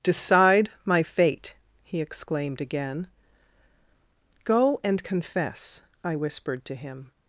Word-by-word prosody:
"Decide 190 +4 +6
my 175 -3 +3
fate!" 160 -2 0 0.3
he 170 - -6
exclaimed 145 -3 -5
again. 145 +5 -6 1.4
"Go 255 +5 +3
and 195 -2 0
confess," 180 -3 -4 0.2
I 170 -3 -3
whispered 150 -3 -5
to 135 - -8
him. 135 0 -14
165 Hz, 105 wpm, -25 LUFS, 140-190 Hz, 1.4 s, Decide